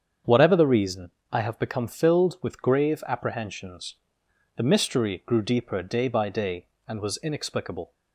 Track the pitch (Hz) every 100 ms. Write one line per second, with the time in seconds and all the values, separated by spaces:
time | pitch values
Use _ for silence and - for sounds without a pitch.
0 | _ _ - 117 165 185 147 117 98 95
1 | 87 _ _ 117 110 - - 135 120 -
2 | 165 175 185 - 117 - - 135 147 151
3 | - 123 117 117 107 - 92 90 - -
4 | _ _ _ _ _ - 123 - - 131
5 | 107 90 - 117 101 123 - 98 90 120
6 | 127 117 107 101 98 87 _ _ - 110
7 | 101 - 160 147 - 113 - 92 82 _
8 | _